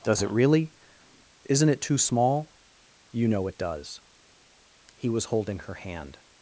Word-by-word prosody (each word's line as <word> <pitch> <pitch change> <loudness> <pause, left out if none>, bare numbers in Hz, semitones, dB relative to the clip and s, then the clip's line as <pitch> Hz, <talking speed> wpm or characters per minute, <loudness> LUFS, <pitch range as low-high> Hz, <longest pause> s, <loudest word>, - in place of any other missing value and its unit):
'Does 110 -2 +2
it 100 +1 -2
really? 155 +8 +4 0.7
Isn't 145 +3 +5
it 140 -1 +1
too 145 -2 0
small?' 130 +5 +3 0.6
'You 115 -1 0
know 100 -3 0
it 95 - -8
does.' 75 -4 -7 0.9
He 125 - -4
was 115 -1 -1
holding 105 -4 -3
her - - -13
hand. 85 -8 -13
115 Hz, 150 wpm, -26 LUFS, 100-140 Hz, 0.9 s, Isn't